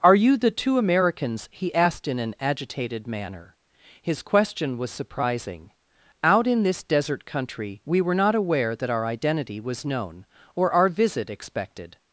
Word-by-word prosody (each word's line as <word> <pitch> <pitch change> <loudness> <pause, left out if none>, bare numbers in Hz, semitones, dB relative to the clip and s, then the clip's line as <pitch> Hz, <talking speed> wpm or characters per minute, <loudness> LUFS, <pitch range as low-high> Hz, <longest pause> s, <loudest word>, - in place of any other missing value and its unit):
"Are 180 +2 +11
you 240 +7 +6
the 240 -2 +3
two 260 +3 +1
Americans?" 175 - +1
he 180 -2 -5
asked 170 -2 +2
in 135 -3 -2
an 115 -2 -4
agitated 130 -5 -4
manner. 100 -6 -9 0.5
His 165 -4 -3
question 205 - +1
was 125 0 -5
surprising. 120 -9 -5 0.5
Out 225 +5 +6
in 240 -3 +3
this 185 -2 0
desert 145 -2 0
country 110 -7 -7
we 175 +5 +2
were 180 0 0
not 200 +3 +4
aware 150 - +1
that 125 +1 -3
our 115 -1 0
identity 115 -1 -2
was 125 +4 -7
known, 100 - -5 0.3
or 180 0 +2
our 175 +2 +6
visit 215 +4 0
expected. - - -9
145 Hz, 165 wpm, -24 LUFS, 115-185 Hz, 0.5 s, Are